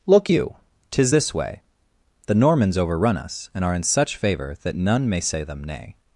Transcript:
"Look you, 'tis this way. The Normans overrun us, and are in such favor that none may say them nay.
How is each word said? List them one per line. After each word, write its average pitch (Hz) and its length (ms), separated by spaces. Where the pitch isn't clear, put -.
"Look 202 240
you, 165 260
'tis 131 200
this 147 240
way. 67 300
The 107 80
Normans 113 420
overrun 87 400
us, - 380
and 95 100
are 90 100
in 87 80
such - 360
favor 71 440
that - 140
none 113 320
may 90 120
say 80 220
them 71 220
nay. 73 320